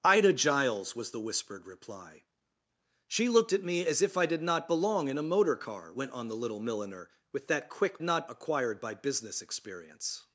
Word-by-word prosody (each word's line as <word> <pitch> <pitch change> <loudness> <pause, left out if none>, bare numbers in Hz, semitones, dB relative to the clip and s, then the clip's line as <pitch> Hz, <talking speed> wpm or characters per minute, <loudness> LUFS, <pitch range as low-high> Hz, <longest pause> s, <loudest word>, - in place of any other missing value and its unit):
"Ida 195 0 +8
Giles," 140 -9 +2
was 120 - -6
the 115 - -7
whispered 105 -4 -4
reply. 95 -1 -16 0.8
"She 230 +3 +2
looked 230 -2 +5
at 195 0 +2
me 175 0 -1
as 150 - +2
if 200 -2 +2
I 180 - +5
did 165 -1 -1
not 165 0 +1
belong 180 0 +2
in 135 +1 -2
a - - -2
motor 185 +7 +4
car," 95 -7 -11
went 135 +1 -5
on 120 -2 -7
the 110 - -6
little 115 -2 -5
milliner, 105 -4 -6 0.2
with - - -6
that - - 0
quick - - -1
not 165 -1 +1
acquired 125 -10 -2
by 110 -3 -6
business 135 -5 -3
experience. 80 -3 -7
140 Hz, 190 wpm, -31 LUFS, 110-175 Hz, 0.8 s, Ida